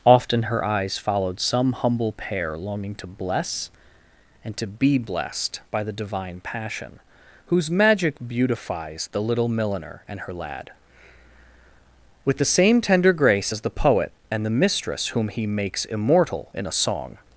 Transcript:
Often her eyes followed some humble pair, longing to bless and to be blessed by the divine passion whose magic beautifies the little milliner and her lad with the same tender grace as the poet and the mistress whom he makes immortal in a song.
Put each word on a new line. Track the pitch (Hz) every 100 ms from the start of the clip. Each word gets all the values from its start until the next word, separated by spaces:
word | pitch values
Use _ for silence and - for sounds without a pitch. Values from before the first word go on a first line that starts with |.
Often | 120 123 - 120
her | 110 113
eyes | 101 104 98 -
followed | - 101 92 92
some | - 123 131
humble | 117 123 120 113
pair, | - - 98 82 78
longing | 98 104 101
to | 101 90
bless | 92 92 107 170 - - _ - _ _ _ _ _
and | 117 104
to |
be | 104 107 139 135
blessed | 107 85 67 - - - -
by | 107
the | 104
divine | 104 104 101 92 90
passion | - 117 110 - - - _ _ - - -
whose | 175 156
magic | 180 214 214 170 -
beautifies | 120 120 127 117 - 85 78 80 -
the | 104
little | 110 117 117
milliner | 113 107 98 78 - -
and | 101
her | -
lad | 90 78 65 - - _ - - - - - - - - _ _ _ _ _
with | - 135
the |
same | 139 - 196 240
tender | 220 185 185
grace | 170 131 101 -
as | 107
the | 110
poet | - 151 104 78 _ _
and | 110
the | 107
mistress | 113 196 - - 73 -
whom | 120 107
he | - 107
makes | 104 101 - -
immortal | 104 110 170 170 80 -
in | - 95
a |
song. | - - 87 64 57 _